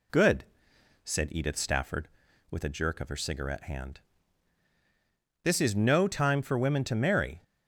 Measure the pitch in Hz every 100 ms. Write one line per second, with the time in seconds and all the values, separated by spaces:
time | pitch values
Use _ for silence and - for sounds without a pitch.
0 | _ 143 202 76 - _ _ _ _ _
1 | - - 76 80 73 - - 69 - -
2 | - _ _ _ _ 82 76 - 82 -
3 | - 73 - 73 69 69 - 69 67 69
4 | _ _ _ _ _ _ _ _ _ _
5 | _ _ _ _ 165 180 135 104 113 151
6 | 196 - 143 143 135 127 131 143 131 110
7 | 147 185 67 80 _ _